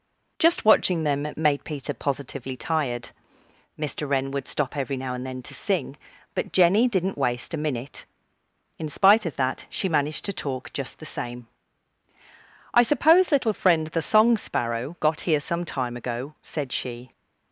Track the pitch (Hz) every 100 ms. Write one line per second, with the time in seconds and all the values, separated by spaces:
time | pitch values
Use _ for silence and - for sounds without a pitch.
0 | _ _ _ _ 330 - 214 - - 170
1 | 156 143 151 - 160 143 - 147 - 135
2 | 143 135 135 135 135 131 - 160 135 123
3 | - _ _ _ _ _ _ - 147 -
4 | 143 139 135 139 - - 135 147 131 131
5 | 131 127 131 127 - 139 - 185 131 147
6 | - - _ - - - 175 202 247 190
7 | 175 - 127 120 - 147 156 120 135 -
8 | - _ _ _ _ _ _ _ 156 -
9 | 196 220 170 - 131 - - - 185 156
10 | 143 151 - - 147 131 - - 131 -
11 | 120 - 123 123 120 _ _ _ _ _
12 | _ _ - - - - - - 233 277
13 | 302 359 370 285 233 202 185 160 160 165
14 | - 214 233 226 - 139 117 117 131 175
15 | 156 160 - 151 - 175 175 - 123 120
16 | 123 120 143 _ - - 135 - 131 120
17 | 127 _ _ _ _